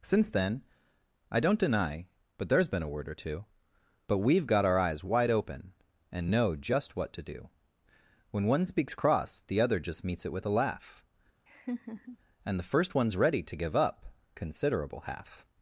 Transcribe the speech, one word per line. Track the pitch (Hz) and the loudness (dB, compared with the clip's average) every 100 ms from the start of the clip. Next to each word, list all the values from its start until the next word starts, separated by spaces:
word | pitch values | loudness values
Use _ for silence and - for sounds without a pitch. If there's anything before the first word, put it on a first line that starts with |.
Since | - 202 214 | 4 4 4
then | 101 95 123 - _ _ _ _ _ _ | 2 2 -2 -8 _ _ _ _ _ _
I | 117 | 0
don't | 151 214 | 2 2
deny | 180 107 85 76 90 _ _ - | 2 2 0 -4 -10 _ _ -10
but | 87 | 2
there's | 143 175 | 2 2
been | 90 | -2
a | 78 | -4
word | 73 71 | -6 -6
or | |
two; | 78 80 76 - _ _ _ _ _ - | -8 -6 -6 -8 _ _ _ _ _ 0
But | 101 | 2
we've | 110 185 135 | 4 2 4
got | 104 | 4
our | 98 92 | 4 4
eyes | 90 78 | 2 -2
wide | 90 117 120 | 0 2 4
open, | 113 - 67 92 _ _ _ _ | 2 0 -10 -12 _ _ _ _
and | 87 85 | -4 0
know | 110 110 78 | 2 2 0
just | 71 135 - - | -2 -2 -2 -6
what | 85 | -6
to | - | -8
do: | 76 73 - _ _ _ _ _ _ _ _ | -12 -12 -14 _ _ _ _ _ _ _ _
When | 104 104 | -2 2
one | 139 | 2
speaks | 180 - 139 | 2 -2 -4
cross | - 156 127 - - - | 0 2 2 0 -8 -2
the | 98 | 0
other | 120 98 | 2 2
just | 82 80 92 | -2 -6 -6
meets | 90 | -4
it | 80 | -4
with | 87 104 | -4 0
a | 104 | 0
laugh, | 131 - - - _ _ _ _ _ - - 247 - 220 - 240 _ _ - | 0 -4 -16 -20 _ _ _ _ _ -14 -8 -8 -8 -14 -16 -20 _ _ -4
And | 92 | -4
the | - | 0
first | 147 185 | 0 0
one's | 139 113 95 | 0 0 2
ready | 117 120 | 2 2
to | - 76 | -6 -4
give | 82 113 | 0 2
up | 143 - - - _ | 0 -2 -20 -20 _
considerable | - 82 - 143 104 71 64 | -10 -8 -2 0 0 -4 -8
half. | - - - - _ _ | -10 -10 -14 -20 _ _